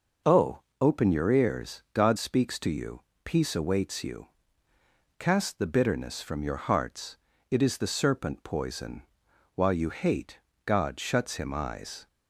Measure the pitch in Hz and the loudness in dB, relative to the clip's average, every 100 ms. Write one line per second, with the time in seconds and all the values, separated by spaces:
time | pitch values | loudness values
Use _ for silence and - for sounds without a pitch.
0 | _ _ 151 170 69 - _ _ 139 151 | _ _ 4 4 4 -4 _ _ 2 4
1 | 104 78 85 131 117 64 58 - _ - | 2 4 4 4 2 -2 -10 -16 _ 4
2 | 107 113 - 127 120 - 98 71 58 60 | 4 4 0 -2 -2 -2 -4 -4 -6 -12
3 | _ _ - 165 151 - 78 98 95 - | _ _ -2 0 0 -2 0 0 -2 -6
4 | - 58 - _ _ _ _ _ _ _ | -8 -10 -16 _ _ _ _ _ _ _
5 | _ _ 170 196 - - 92 120 120 69 | _ _ 0 0 0 -4 0 2 2 0
6 | 64 - - 78 73 69 - 95 62 - | -4 -10 -6 -4 -2 -4 0 0 0 -10
7 | - - _ _ _ 127 131 - 107 - | -16 -16 _ _ _ 2 2 0 -4 0
8 | 143 131 80 67 - 78 65 - 58 57 | 0 0 -4 -6 -6 -4 -4 -8 -10 -12
9 | _ _ _ _ _ - 92 87 80 - | _ _ _ _ _ 0 2 2 -2 0
10 | 175 78 - - _ _ - - 73 64 | -2 -2 -6 -20 _ _ 0 0 0 -6
11 | - 123 - - 67 69 65 52 53 - | -2 -2 -2 -8 -6 -4 -6 -8 -14 -16
12 | - _ | -18 _